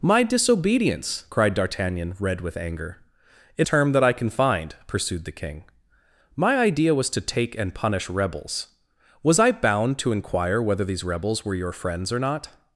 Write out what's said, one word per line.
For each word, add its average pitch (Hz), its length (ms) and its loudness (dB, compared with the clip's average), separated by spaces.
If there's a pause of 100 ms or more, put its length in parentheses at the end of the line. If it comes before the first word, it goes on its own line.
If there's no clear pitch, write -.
"My 220 220 6
disobedience!" 226 1040 2
cried 107 240 2
D'Artagnan, 92 640 -2
red 95 200 -2
with 87 160 -8
anger. 82 440 -8 (580)
"It 160 100 2
term 143 280 2
that 135 100 6
I 123 100 6
can 117 160 -2
find," 104 460 0 (120)
pursued 90 380 -4
the 82 60 -10
king. 76 320 -10 (720)
"My 254 240 0
idea 160 340 2
was 135 180 0
to 107 100 -4
take - 360 -4
and 98 160 -4
punish 101 380 -2
rebels; 90 560 -4 (560)
was 160 160 4
I 240 140 6
bound 120 460 0
to 123 120 -2
inquire 98 500 0
whether 101 240 0
these 92 180 -4
rebels 90 400 -2
were 98 120 -2
your 90 180 -4
friends 90 400 -4
or 123 60 -2
not?" 139 300 -4 (260)